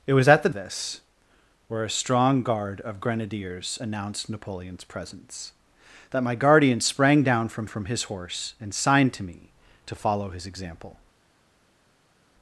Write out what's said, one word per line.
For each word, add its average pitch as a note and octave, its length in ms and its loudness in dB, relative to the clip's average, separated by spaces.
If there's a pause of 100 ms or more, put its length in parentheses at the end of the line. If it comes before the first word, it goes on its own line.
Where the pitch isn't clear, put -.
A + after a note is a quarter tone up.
It C3+ 60 2
was C3 140 6
at D3+ 160 8
the G3 100 2
this, - 480 -10 (680)
where A2 140 -4
a G#2 80 -4
strong B2+ 520 2
guard G#2 380 -4
of G#2 200 -10
grenadiers G#2 800 -6
announced G#2 480 -8
Napoleon's F#2 560 -10
presence, - 680 -14 (580)
that C3 120 0
my B2 120 0
guardian C#3 460 6
sprang C#3+ 420 4
down A#2 260 2
from G#2+ 200 -8
from G2+ 200 -8
his A2+ 180 -4
horse - 580 -10
and G2+ 120 -10
signed C#3 400 4
to G#2 100 -10
me F2+ 260 -14 (360)
to G#2 100 -12
follow G#2 340 -2
his F2+ 160 -12
example. F#2 560 -14 (1400)